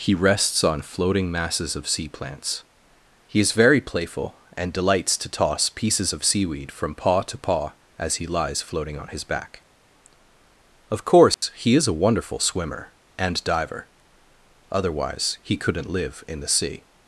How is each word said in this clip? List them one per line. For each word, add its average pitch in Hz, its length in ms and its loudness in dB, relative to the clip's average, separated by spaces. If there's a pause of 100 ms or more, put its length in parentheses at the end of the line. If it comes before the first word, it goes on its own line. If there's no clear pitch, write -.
He - 140 4
rests 95 480 2
on 78 180 0
floating 92 480 0
masses 85 460 -4
of 73 120 -8
sea - 200 -4
plants. - 560 -10 (640)
He - 120 2
is 101 120 4
very 120 280 6
playful - 540 -6 (240)
and 87 160 -4
delights 92 440 2
to - 120 -8
toss - 400 0
pieces - 420 -2
of 78 120 -6
seaweed 78 480 -2
from 78 240 -6
paw 92 260 2
to - 160 -10
paw 78 360 -2 (240)
as 82 180 -4
he 85 200 -6
lies 73 260 -2
floating 76 360 -6
on 67 120 -12
his - 160 -10
back. - 380 -8 (1300)
Of 104 140 -4
course - 500 6
he 117 220 4
is 156 100 4
a 85 140 0
wonderful 98 400 2
swimmer - 540 -4 (240)
and 90 260 -2
diver. 80 460 -2 (840)
Otherwise 73 720 -2
he 104 140 -2
couldn't 82 340 -4
live 92 380 -4
in 80 100 -8
the - 140 -2
sea. - 320 -2 (220)